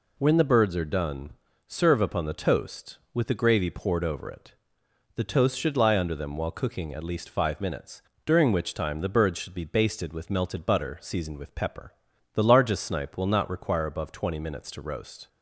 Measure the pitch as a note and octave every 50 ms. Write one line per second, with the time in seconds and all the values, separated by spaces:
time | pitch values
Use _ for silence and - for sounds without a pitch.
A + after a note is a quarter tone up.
0 | _ _ _ _ C3+ D3 D#3 E3 D#3 C3 C3 A#2 G#2+ G2 E2+ F2 E2 D2+ E2+ F#2
1 | E2+ D#2 C#2+ C2+ C2+ B1 - _ _ _ _ _ _ _ - - F3 E3+ D3 A2
2 | G#2 F2 - F#2+ D#2 D2+ D#2 - - F3 B2+ D2 G1+ F#2+ - - - - - _
3 | _ _ _ A#2+ A2+ - B2 G2+ A2+ A#2 A2+ G#2 F#2 F2 - - - G2 F2 E2+
4 | E2+ D#2+ D2+ C2 - - G1+ - _ - _ _ _ _ _ _ _ _ _ _
5 | _ _ _ - A#2 - - D3 B2+ C3+ - - - D#3 C#3+ C3+ A2+ A2 G#2+ F#2+
6 | F2+ E2 E2 D2 D2+ D2 D2 D2+ D#2+ E2 - - - A#2 - - E2 D#2 C2 D2
7 | D#2+ F2 F2 E2+ - - _ G2 E2 D#2 D2+ - G2 F#2 D2+ - - - - -
8 | _ _ _ _ _ - D#3+ E3+ D#3 B2 G2+ F2 - - - - E2+ D2+ D2+ D#2
9 | E2+ F#2+ G#2 A#2+ G#2+ F#2+ E2+ - - F2+ F#2 F2+ E2 D#2+ - A2 A2 G#2+ - -
10 | F2+ D2+ D#2 E2 - - G2+ F#2+ F#2 - - F2 - - G#2 F2+ C#2+ C2+ C2+ -
11 | - - - F#2 D#2+ D#2 D2+ C#2 C#2+ - _ - - - - - - - _ _
12 | _ _ _ _ _ _ _ A2 G#2+ A2+ B2 C3 C3 A2+ G2+ - - - F2+ D2
13 | C#2 - - - F#2 G2 G#2+ G#2 E2+ - F#2 - - - F#2 E2 D#2 D#2 D2+ E2
14 | D#2 - - - - F2+ E2 D#2 D#2 D#2+ D2 A#1+ - - - - C#2 D2+ C#2+ A#1+
15 | - - - - - _ _ _